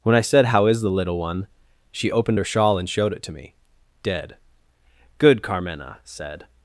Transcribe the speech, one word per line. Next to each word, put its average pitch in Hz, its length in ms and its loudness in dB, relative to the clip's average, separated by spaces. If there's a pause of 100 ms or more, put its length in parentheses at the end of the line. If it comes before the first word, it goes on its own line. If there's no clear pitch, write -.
When 117 120 4
I 117 60 4
said, 139 240 4
'How 110 200 4
is 113 160 2
the 107 80 -2
little 90 300 -2
one?' 85 260 -6 (460)
she - 180 -4
opened 113 300 0
her 98 80 0
shawl 107 340 2
and 90 120 -6
showed 104 240 -2
it - 100 -12
to - 80 -12
me, 73 220 -18 (480)
dead. 87 340 -6 (840)
'Good, 139 240 6
Carmena!' 85 640 -8
said 76 420 -14 (180)